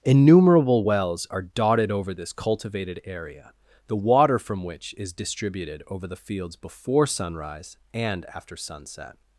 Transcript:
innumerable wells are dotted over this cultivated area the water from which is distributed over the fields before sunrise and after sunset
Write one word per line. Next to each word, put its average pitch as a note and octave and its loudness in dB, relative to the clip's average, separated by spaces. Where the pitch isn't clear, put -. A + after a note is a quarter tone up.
innumerable C#3 8
wells F#2+ -2
are F#2+ -6
dotted G#2+ 0
over G2 -6
this E2+ -12
cultivated G2 -6
area D#2 -14
the A2 -4
water B2 4
from F#2+ -8
which E2+ -14
is F#2+ -12
distributed F#2 -10
over F#2+ -10
the E2+ -10
fields F#2 -10
before C3+ -2
sunrise D#2+ -10
and G#2+ -6
after E2+ -16
sunset D2 -16